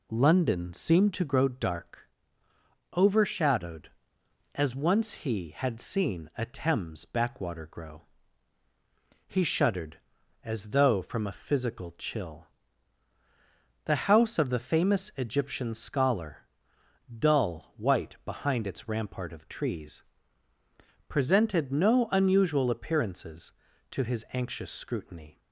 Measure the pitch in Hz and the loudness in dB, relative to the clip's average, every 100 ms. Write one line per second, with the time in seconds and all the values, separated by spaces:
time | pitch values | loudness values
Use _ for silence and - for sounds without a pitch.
0 | _ 113 139 185 143 90 87 90 - 170 | _ 2 4 6 4 0 -2 -6 2 4
1 | 208 - 147 131 135 127 101 87 - - | 4 0 0 2 2 0 -2 -2 -8 -20
2 | _ _ _ _ _ _ _ _ _ - | _ _ _ _ _ _ _ _ _ 2
3 | 196 208 208 - 151 120 85 80 - _ | 4 4 2 2 2 2 -2 -8 -14 _
4 | _ _ _ _ _ - 143 127 156 208 | _ _ _ _ _ -2 -2 0 2 2
5 | 220 - 143 107 82 - 131 113 - 196 | 0 -4 -2 -2 -4 -4 -4 -4 -2 0
6 | 160 87 76 - 113 - 160 135 82 78 | 0 -2 -8 -8 -8 -4 -2 0 -2 -10
7 | - 117 120 - 90 82 78 - 80 76 | -6 -2 -2 -2 -6 -6 -10 -10 -12 -14
8 | _ _ _ _ _ _ _ _ _ _ | _ _ _ _ _ _ _ _ _ _
9 | _ _ _ 190 170 - 135 92 78 - | _ _ _ 0 0 2 0 0 -8 -14
10 | _ _ _ _ 117 110 104 131 143 101 | _ _ _ _ -8 -8 -2 4 4 4
11 | - 117 104 - - 139 120 - 87 - | 0 -4 -4 -8 -2 -2 -2 -6 -12 -10
12 | - 110 87 76 - _ _ _ _ _ | -8 -6 -8 -12 -20 _ _ _ _ _
13 | _ _ _ _ _ _ _ _ - 147 | _ _ _ _ _ _ _ _ -2 0
14 | - 214 226 - 135 123 - 160 190 202 | 6 4 6 0 0 -2 0 0 2 0
15 | - - 120 143 135 - 120 113 - 139 | 0 -4 -2 -2 -2 -4 -4 -4 -4 0
16 | 131 101 78 - _ _ _ _ _ _ | 0 0 -6 -14 _ _ _ _ _ _
17 | - 113 151 151 98 80 - - 117 127 | -18 0 4 4 2 -2 -14 -4 0 0
18 | 76 - - - 143 127 98 - - 110 | -2 -10 -10 -4 -2 -2 -2 -8 -4 -4
19 | 107 - 87 80 - - 139 85 76 - | -4 -6 -8 -10 -14 -6 -4 -4 -8 -14
20 | _ _ _ _ _ _ _ _ _ _ | _ _ _ _ _ _ _ _ _ _
21 | _ 147 131 196 220 180 135 139 196 247 | _ -2 4 4 4 0 0 2 4 4
22 | 240 190 190 190 185 143 127 117 - 160 | 2 2 4 4 4 2 0 -2 0 0
23 | 107 87 85 80 - _ _ _ _ - | 0 -4 -10 -12 -16 _ _ _ _ -4
24 | 120 120 - 127 120 - - - - 113 | -2 -2 -4 -4 -4 -6 -8 -8 -6 -6
25 | - 87 76 _ _ | -6 -14 -14 _ _